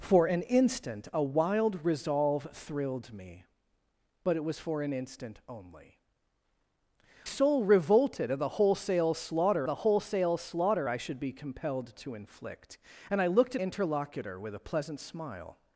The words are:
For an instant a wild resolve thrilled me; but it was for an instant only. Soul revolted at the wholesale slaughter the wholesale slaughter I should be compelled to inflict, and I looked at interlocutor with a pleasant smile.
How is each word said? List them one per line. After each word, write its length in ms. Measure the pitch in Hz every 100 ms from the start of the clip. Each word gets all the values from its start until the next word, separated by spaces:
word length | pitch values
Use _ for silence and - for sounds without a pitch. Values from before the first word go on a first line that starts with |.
For 240 | - 185
an 160 | 160 175
instant 680 | - 247 254 - 131 104 -
a 80 | 160
wild 640 | 139 143 165 208 220 185
resolve 640 | 160 147 - 143 147 147 135
thrilled 640 | - - 143 139 131 117
me; 320 | 107 92 90 - _ _ _ _ _ _ _
but 120 | 185
it 80 | 165
was 140 | 156 151
for 240 | 175 151
an 120 | 147
instant 460 | 131 127 - 117 104 -
only. 520 | 117 92 78 78 _ _ _ _ _ _ _ _ _ _ _ _ -
Soul 400 | - - 277 285
revolted 680 | 196 202 151 214 269 - 120
at 80 | 139
the 180 | 143 -
wholesale 560 | 202 196 - 180 160
slaughter 560 | 160 - 160 185 185 156
the 180 | 139
wholesale 540 | 220 208 - 196 175 170
slaughter 540 | - 170 185 208 135
I 80 | 120
should 220 | - 131
be 140 | 139
compelled 600 | 127 147 127 160 131 117 -
to 180 | 135
inflict, 640 | 110 101 - 113 90 - - - - -
and 100 | 202
I 60 | 180
looked 280 | 196 254
at 60 | -
interlocutor 800 | 185 196 180 147 143 147 101 92
with 140 | 107
a 80 | 104
pleasant 380 | - 160 143 147
smile. 580 | - 170 156 95 82 - _